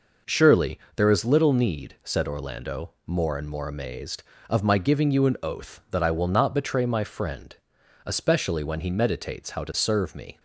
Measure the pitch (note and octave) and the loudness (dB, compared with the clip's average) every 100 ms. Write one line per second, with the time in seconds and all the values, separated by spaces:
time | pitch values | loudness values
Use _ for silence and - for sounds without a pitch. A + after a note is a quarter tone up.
0 | _ _ - - D#3 G#2 C#2+ C2+ - - | _ _ -8 6 8 8 2 -6 -12 2
1 | G#2 G2+ A#2 D3+ D#3 B2+ A#2+ D2+ C2 - | 4 4 4 4 4 4 0 -2 -10 -16
2 | - F2 D2 D2 C#2 A#1 C2 C#2 E2 _ | -6 -4 -2 -4 -6 -8 -8 -8 -8 _
3 | - F2 D#2+ C#2+ D2+ D2 C#2+ D2 C2+ B1+ | -6 -2 -2 -2 -6 -6 -6 -6 -8 -10
4 | C#2+ - _ - - A2 G2+ G2+ F2+ C#3+ | -10 -12 _ -20 -4 0 2 2 2 2
5 | D3+ C3+ C3+ - D#2+ - - - _ F2+ | 2 4 2 2 -4 -8 -12 -20 _ 0
6 | E2 E2 F2 G2 C3 C#3+ - C3 B2 A2+ | 0 2 2 2 2 0 -2 -2 0 -2
7 | G#2 - F#2 B1 G#1 - _ _ _ _ | -4 -4 -6 -6 -14 -20 _ _ _ _
8 | - - - E3 - D#2+ D2+ D#2+ F2+ F#2 | -8 -4 0 0 0 -2 -2 -4 -2 0
9 | A#2 E2+ - - - - D2 - - G#2+ | 0 -2 -6 -10 -10 -8 -6 -4 0 0
10 | F#2 - - - | 0 -6 -14 -16